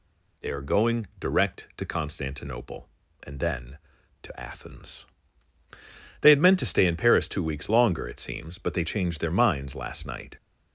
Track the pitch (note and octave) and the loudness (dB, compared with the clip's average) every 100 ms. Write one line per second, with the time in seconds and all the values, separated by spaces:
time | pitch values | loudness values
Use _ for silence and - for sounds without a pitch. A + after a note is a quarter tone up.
0 | _ _ _ _ C#2+ C#2+ C#2+ F#2 A#2 A#2 | _ _ _ _ -6 -6 2 4 4 0
1 | G#2 - C#2 D#2+ G2 - - - F#2+ E2 | -4 -6 0 2 2 -2 -18 -8 -4 -2
2 | D2 - C#2 C#2 - A#1+ A#1 - - _ | -4 -4 -6 -6 -8 -8 -8 -12 -12 _
3 | _ _ - C#2 E2+ B1+ A#1+ C#2 _ _ | _ _ -12 -2 -2 -2 -8 -16 _ _
4 | _ _ - - A#1+ - - A#1+ G1+ - | _ _ -16 -12 -12 -12 -14 -12 -10 -10
5 | - _ _ _ _ _ _ - - - | -12 _ _ _ _ _ _ -20 -20 -20
6 | - - D3 C#3 F3 F#3+ A#2 - F2+ E2 | -20 4 6 8 6 4 2 2 2 2
7 | A#2+ G2 - G#2 D#2+ D2+ - A2+ A#2+ E2+ | 4 4 2 -2 -2 -4 2 4 4 2
8 | A#1+ A1+ - G#1+ C2+ F2 F2 F2 E2+ G#2 | -6 -8 -8 -8 -10 -6 -4 -2 -2 -2
9 | F2 D#2+ D#2+ F#2 A#2 C#2+ C#2 C#2 A1+ - | -2 -2 -2 2 2 2 -6 -6 -6 -6
10 | C#2+ A1 G#1+ - _ _ _ | -6 -8 -12 -18 _ _ _